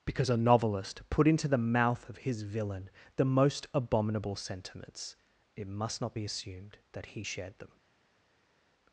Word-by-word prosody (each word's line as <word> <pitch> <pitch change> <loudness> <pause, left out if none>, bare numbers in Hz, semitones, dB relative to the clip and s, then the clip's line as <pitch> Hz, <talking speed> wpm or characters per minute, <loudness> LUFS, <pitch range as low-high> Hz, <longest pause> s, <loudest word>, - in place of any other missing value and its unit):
Because 135 -3 -1
a 120 - +4
novelist 115 -5 +3
put 155 0 +4
into 155 0 +5
the 140 -2 +3
mouth 120 0 +2
of - - -14
his 120 -5 -4
villain 100 -2 -6 0.3
the 145 - +3
most 135 +1 +3
abominable 110 -6 0
sentiments 95 -1 -10 0.4
it 105 - -10
must 105 +3 -5
not 120 -2 -5
be 110 -3 -6
assumed 105 -1 -8
that - - -11
he - - -11
shared - - -8
them. - - -17
115 Hz, 155 wpm, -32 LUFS, 105-130 Hz, 0.4 s, into